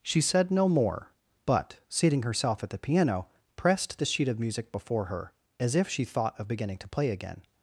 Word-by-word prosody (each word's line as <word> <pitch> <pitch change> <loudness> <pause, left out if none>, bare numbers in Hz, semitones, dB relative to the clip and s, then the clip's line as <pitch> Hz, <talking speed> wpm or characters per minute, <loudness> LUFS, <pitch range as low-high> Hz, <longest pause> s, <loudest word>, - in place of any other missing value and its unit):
She 160 - +3
said 185 +5 +4
no 190 0 +5
more, 140 - +1 0.3
but, - - +1
seating 145 -6 +3
herself 110 -2 0
at - - -5
the - - -7
piano, 135 - +2 0.3
pressed 185 +2 +2
the 150 - 0
sheet 145 0 +2
of 120 -3 -1
music 115 0 -4
before 105 +1 -3
her, - - -8 0.3
as 125 +3 +1
if 185 +3 +4
she 130 - -1
thought 110 0 -2
of 105 - -8
beginning 105 -4 -5
to 100 0 -14
play 145 +4 0
again. 95 -2 -8
120 Hz, 205 wpm, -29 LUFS, 105-160 Hz, 0.3 s, no